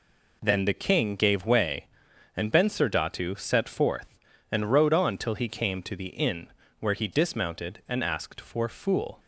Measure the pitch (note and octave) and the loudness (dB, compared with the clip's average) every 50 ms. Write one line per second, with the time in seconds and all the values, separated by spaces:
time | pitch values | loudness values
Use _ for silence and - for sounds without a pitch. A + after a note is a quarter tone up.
0 | _ _ _ _ _ _ _ _ - G#2+ G2+ G2 F#2+ G2+ F#2+ - - - G3 E3+ | _ _ _ _ _ _ _ _ 2 2 2 4 2 0 0 0 0 2 2 2
1 | A#2 G#2 G2+ - G#2+ G2+ G2+ F#2+ - A2 A#2+ A#2 F#2 D#2 C#2 C#2+ - _ _ _ | 2 0 0 2 4 4 4 2 2 2 4 4 4 2 -2 -6 -8 _ _ _
2 | _ _ _ - - _ _ F2 G#2+ G#2+ - E3 G3+ G#3+ - - D3+ A2+ F2+ F2 | _ _ _ -20 -20 _ _ -2 -2 4 4 4 4 4 2 0 0 2 2 0
3 | D#2+ E2 - - F2+ F2 G2 - - - - A#2 A2+ - - - D3+ A#2 C#2+ - | 0 0 -4 -4 -4 -4 -4 -6 -2 0 0 0 0 0 -2 0 0 0 0 -4
4 | - - _ _ _ _ _ _ _ _ - G#2+ G#2+ G#2 B2 D3 D#3 D3+ D#3 F3 | -10 -14 _ _ _ _ _ _ _ _ -4 -2 0 2 4 4 4 4 4 2
5 | F3+ B2+ G2 F2+ - A#2+ G#2+ - B2+ G#2+ - - A#2 G2+ F#2+ F#2+ F2 - G2 F2+ | 2 0 -2 -2 -4 -4 -2 -2 -4 -6 -2 -2 -2 -2 -2 -4 -6 -8 -8 -8
6 | F#2+ F#2 - - D3+ B2+ F2+ E2+ E2+ - - _ _ _ _ _ - G#2+ G2+ - | -8 -10 -4 -2 -2 -2 -2 -4 -10 -16 -20 _ _ _ _ _ -2 -2 -2 -2
7 | A2+ G2 - C#3+ E3+ - - A2+ F#2 E2+ E2 - E2+ F2 G#2 - _ - B2 B2+ | -4 -2 0 0 0 0 0 -4 -4 -4 -4 -6 -8 -10 -10 -12 _ -6 -4 -4
8 | - E2+ D#2+ - - - - - - - - A#2 A#2 A2+ - - - G3 G3 C3+ | -2 -2 -4 -6 -8 -12 -16 -18 -18 -8 -4 -4 -4 -4 -4 -6 -2 0 0 0
9 | - - - - _ | -2 -4 -10 -14 _